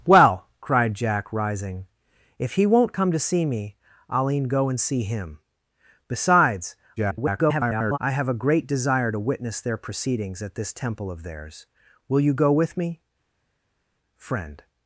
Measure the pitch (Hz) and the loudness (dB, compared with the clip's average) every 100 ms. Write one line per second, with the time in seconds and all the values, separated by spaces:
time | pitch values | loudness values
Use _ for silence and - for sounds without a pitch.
0 | - 185 135 92 _ _ - 127 117 101 | 8 8 8 4 _ _ 0 2 2 0
1 | 117 104 - 107 107 101 98 92 95 _ | 0 -2 -2 -4 -2 -4 -6 -8 -12 _
2 | _ _ _ _ 131 - 202 233 240 - | _ _ _ _ -4 2 4 4 4 2
3 | 190 160 - 180 156 117 104 _ _ _ | 0 0 0 0 0 -2 -6 _ _ _
4 | _ 123 135 143 131 135 135 127 - 131 | _ -2 0 0 0 0 0 -2 -2 -2
5 | 104 113 85 76 _ _ _ _ _ _ | -2 -4 -6 -12 _ _ _ _ _ _
6 | _ 120 - 180 147 98 - - _ - | _ -4 4 4 4 0 -10 -18 _ -4
7 | 101 95 123 98 156 147 120 110 110 95 | -2 -2 -4 2 2 2 0 0 0 -2
8 | 127 135 131 117 127 160 135 139 131 131 | -2 -2 -2 0 2 0 0 -2 0 0
9 | 117 107 110 131 120 - 123 110 - 104 | 0 -2 -4 -4 -6 -6 -6 -6 -6 -6
10 | 135 120 98 92 104 - 107 - 127 104 | -4 -2 -4 -8 -8 -8 -8 -6 -6 -6
11 | 98 85 85 78 78 - - _ _ _ | -8 -8 -10 -12 -14 -18 -20 _ _ _
12 | _ 139 147 135 147 147 165 - 170 170 | _ 2 2 2 2 4 0 -2 -6 -8
13 | _ _ _ _ _ _ _ _ _ _ | _ _ _ _ _ _ _ _ _ _
14 | _ _ - 123 78 73 _ _ | _ _ -8 -6 -6 -14 _ _